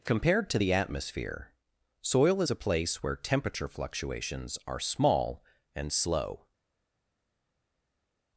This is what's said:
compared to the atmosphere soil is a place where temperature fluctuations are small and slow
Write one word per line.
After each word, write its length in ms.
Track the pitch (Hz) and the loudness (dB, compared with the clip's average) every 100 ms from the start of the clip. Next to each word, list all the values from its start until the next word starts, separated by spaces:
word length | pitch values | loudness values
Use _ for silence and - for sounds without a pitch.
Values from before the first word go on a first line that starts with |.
compared 460 | - 113 156 208 208 | 2 2 4 2 2
to 80 | |
the 180 | 113 95 | 2 4
atmosphere 800 | 90 95 69 - - 52 50 - _ _ _ _ _ | 4 2 -4 -6 -6 -6 -8 -12 _ _ _ _ _
soil 400 | - 131 156 196 | 0 4 6 4
is 100 | 170 | 0
a 40 | - | 0
place 440 | 104 82 85 - | 2 2 0 -4
where 140 | 71 | -4
temperature 540 | 69 - 135 107 - 71 | -6 0 0 0 -6 -8
fluctuations 880 | - 67 - 71 58 - 67 62 - - | -6 -6 -6 -6 -6 -6 -8 -8 -10 -8
are 140 | 64 | -6
small 640 | - - 135 78 60 - _ _ _ | -6 0 2 2 0 -6 _ _ _
and 200 | 73 73 | -8 -4
slow 540 | - 87 80 50 50 _ _ _ _ _ _ _ _ _ _ _ _ _ _ _ _ _ _ _ | -2 0 0 -2 -8 _ _ _ _ _ _ _ _ _ _ _ _ _ _ _ _ _ _ _